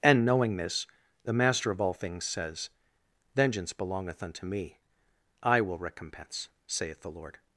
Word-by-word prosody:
And, 140 -5 +9
knowing 120 -5 +4
this, 85 -1 -1 0.4
the 115 - -2
Master 125 +1 +5
of 95 - -6
all 95 -3 +2
things 90 -2 -6
says: - - -3 0.6
Vengeance 120 - +3
belongeth 95 -2 -5
unto 85 +3 -8
Me; 95 -3 -6 0.6
I 120 0 +7
will 90 -6 -1
recompense, 85 -1 -8 0.2
saith 80 -2 -3
the - - -9
Lord. - - -14
100 Hz, 150 wpm, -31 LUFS, 90-120 Hz, 0.6 s, And